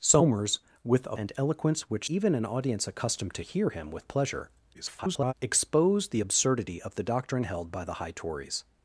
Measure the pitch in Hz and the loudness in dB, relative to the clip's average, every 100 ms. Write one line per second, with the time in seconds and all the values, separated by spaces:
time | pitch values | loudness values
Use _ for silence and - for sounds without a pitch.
0 | - 156 165 107 104 - _ _ 120 127 | 6 6 8 4 0 -2 _ _ 2 2
1 | - 107 101 - 139 151 156 156 - 107 | 2 -6 -6 -2 0 2 2 0 -2 -4
2 | - 180 208 139 107 120 131 104 - - | -2 0 2 2 0 -2 -2 -2 -4 -4
3 | 117 - - - - 180 202 - 76 80 | -4 -2 -6 -8 -6 -2 0 -2 -10 -12
4 | - 139 139 - - _ _ - - - | -4 -2 -2 -4 -10 _ _ -14 -14 -6
5 | 185 175 127 131 120 - - 151 175 202 | -4 0 -2 -2 -2 0 2 4 4 2
6 | 196 113 98 - 135 123 98 87 - - | 0 -2 0 2 2 2 -2 -8 -8 -6
7 | 98 120 - 127 104 90 85 92 87 82 | -2 -2 -2 -2 -2 -4 -6 -8 -6 -6
8 | 85 - 82 73 69 - - _ | -8 -6 -6 -8 -6 -10 -10 _